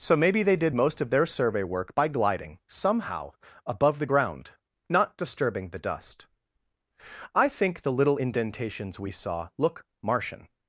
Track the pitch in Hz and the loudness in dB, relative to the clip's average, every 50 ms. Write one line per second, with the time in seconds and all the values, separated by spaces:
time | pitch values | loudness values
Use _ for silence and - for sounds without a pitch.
0 | - - 170 147 160 185 190 220 208 196 190 165 165 160 131 120 127 156 - - | 4 4 4 6 6 4 4 4 4 4 4 4 2 2 4 4 2 2 2 -2
1 | 143 117 131 139 165 156 - - 127 113 104 104 98 87 90 90 92 - - - | -2 0 2 2 2 0 0 0 0 0 2 0 -2 -2 -4 -4 -4 -2 0 0
2 | 147 160 143 127 104 101 98 82 80 80 82 _ _ _ - - - 190 220 233 | 0 0 0 0 0 0 0 -2 -8 -14 -16 _ _ _ -12 0 0 2 2 0
3 | 196 101 92 80 73 69 _ _ - - - - _ - 113 - 139 147 147 143 | -2 -4 -8 -8 -8 -10 _ _ -20 -20 -20 -12 _ -8 0 4 4 4 4 2
4 | 147 127 139 139 131 98 76 65 65 - _ _ _ _ _ _ _ _ 160 185 | -2 2 2 2 2 2 -4 -10 -14 -20 _ _ _ _ _ _ _ _ 2 2
5 | 208 - _ - 180 - - - 143 120 95 98 92 87 - 80 - 101 82 73 | 2 2 _ -8 -8 -8 -2 -2 -2 0 0 -4 -8 -8 -12 -8 -6 -6 -6 -6
6 | - - - - - _ _ _ _ _ _ _ _ _ _ _ _ _ _ _ | -10 -16 -18 -18 -20 _ _ _ _ _ _ _ _ _ _ _ _ _ _ _
7 | - - - - - - - 190 262 294 - - 208 185 180 - - 143 127 123 | -20 -20 -18 -18 -18 -2 2 2 2 2 2 0 0 0 0 -2 -2 -2 2 4
8 | 139 143 143 135 131 127 107 120 113 110 104 - 123 107 - - 107 98 90 - | 4 4 4 2 0 0 0 0 -2 -2 -4 -6 -6 -6 -6 -8 -10 -10 -8 -8
9 | 98 98 95 - - 98 85 85 82 82 _ - 135 170 170 - - _ _ _ | -8 -8 -8 -8 -6 -6 -6 -6 -6 -10 _ -2 -2 -2 -2 -4 -20 _ _ _
10 | - 101 120 117 - - - 95 87 _ _ _ _ | -4 -2 -2 -2 -2 -6 -12 -14 -20 _ _ _ _